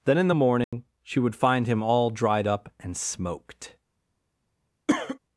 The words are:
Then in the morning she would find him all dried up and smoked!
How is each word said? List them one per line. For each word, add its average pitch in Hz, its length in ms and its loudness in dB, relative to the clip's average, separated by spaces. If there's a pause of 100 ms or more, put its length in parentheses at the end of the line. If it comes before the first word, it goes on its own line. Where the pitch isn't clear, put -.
Then 139 120 4
in 185 100 2
the 175 80 4
morning 123 500 2 (180)
she - 180 -2
would 123 160 0
find 127 300 2
him 113 160 0
all 117 280 2
dried 107 380 0
up 104 320 -4
and 90 160 -10
smoked! - 800 -10 (1600)